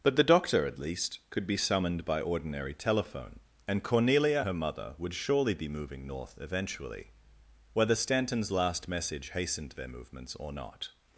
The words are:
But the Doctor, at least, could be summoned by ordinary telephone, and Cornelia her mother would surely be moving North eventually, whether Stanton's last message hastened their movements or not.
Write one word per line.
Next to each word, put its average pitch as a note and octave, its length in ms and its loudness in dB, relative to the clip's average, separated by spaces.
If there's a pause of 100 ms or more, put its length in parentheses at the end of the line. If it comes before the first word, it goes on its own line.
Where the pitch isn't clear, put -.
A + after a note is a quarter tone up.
But C3+ 120 6
the D3 80 6
Doctor, C#3 420 6
at B1+ 140 -4
least, E2 400 -4 (100)
could G2+ 160 -4
be G2 120 0
summoned F2 480 0
by D#2 160 0
ordinary D2 520 -2
telephone, E2+ 680 -2 (280)
and G2 160 0
Cornelia C#3 600 4
her F#2+ 120 0
mother D2+ 460 -4
would F2 160 -4
surely C#3 400 2
be D2+ 140 -4
moving C#2 360 -8
North C2+ 340 -8
eventually, C#2+ 720 -6 (600)
whether A2 220 6
Stanton's A#2+ 580 0
last F2+ 380 0
message D#2+ 420 -4
hastened E2+ 420 -4
their C2 140 -8
movements B1 480 -12
or D2 160 -8
not. C#2 380 -10 (280)